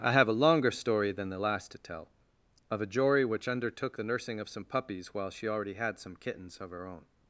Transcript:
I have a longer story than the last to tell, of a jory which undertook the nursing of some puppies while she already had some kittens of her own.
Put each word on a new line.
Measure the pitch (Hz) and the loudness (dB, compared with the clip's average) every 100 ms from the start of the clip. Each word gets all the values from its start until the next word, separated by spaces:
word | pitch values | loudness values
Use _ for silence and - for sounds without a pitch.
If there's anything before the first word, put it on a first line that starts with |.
I | 120 | 6
have | 131 113 | 6 6
a | 113 | 6
longer | 151 160 123 | 6 6 4
story | - - 107 101 | 0 0 2 2
than | 95 95 | -2 -4
the | 95 | -2
last | 104 101 - | 0 -2 -6
to | - | -16
tell, | - 82 78 _ _ _ _ _ _ | -10 -10 -12 _ _ _ _ _ _
of | 107 | -4
a | 104 | -2
jory | 117 135 139 123 | 2 4 4 4
which | 110 - | 0 -2
undertook | 123 117 - 131 - | -2 -4 -4 -6 -4
the | |
nursing | 107 120 - 110 | -4 -4 -4 -8
of | 104 | -8
some | 107 98 | -10 -4
puppies | 131 127 92 87 | -4 -4 -10 -8
while | 104 95 | -6 -6
she | - 110 | -6 -4
already | 107 101 95 | -4 -4 -4
had | 113 98 | -6 -6
some | 95 87 | -14 -10
kittens | 127 - 90 - | -10 -10 -14 -14
of | 92 | -14
her | 87 92 | -12 -12
own. | 87 _ _ | -14 _ _